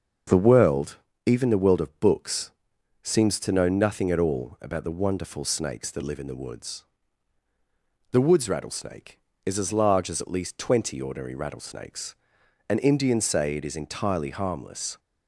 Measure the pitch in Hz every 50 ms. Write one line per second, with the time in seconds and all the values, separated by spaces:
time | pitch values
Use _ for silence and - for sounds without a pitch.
0 | _ _ _ _ _ - 98 92 95 117 127 127 107 80 69 69 73 - - _
1 | _ _ _ _ _ 120 123 123 131 123 110 95 95 98 92 82 82 - _ _
2 | - 101 82 - _ - - - - - _ _ _ _ _ _ _ _ _ _
3 | _ - - 113 110 104 95 - - - 98 95 90 90 92 98 104 104 104 -
4 | 98 90 87 82 85 80 71 64 62 62 - _ - 69 85 80 - 82 82 87
5 | 98 98 98 90 82 - - 73 69 - - - 80 71 60 55 - - - 71
6 | 69 71 73 69 69 67 65 64 67 62 58 57 - - - - _ _ _ _
7 | _ _ _ _ _ _ _ _ _ _ _ _ _ _ _ _ _ _ _ _
8 | _ _ - 127 131 156 180 165 123 92 87 69 - - - - - - - -
9 | _ - - _ _ _ _ _ _ 98 95 104 98 90 107 107 107 104 98 92
10 | 90 - 85 - - - 85 92 87 - - - - - 127 117 104 - - 65
11 | 65 65 65 69 65 64 64 67 76 73 65 - - - - 52 - - _ -
12 | - - - _ _ _ _ _ _ _ _ _ _ - 104 - 110 143 147 139
13 | 139 131 120 110 104 - - 80 76 73 73 76 69 73 71 80 76 - - -
14 | 110 101 92 85 73 69 - - 98 92 87 69 58 50 - - - - - _
15 | _ _ _ _ _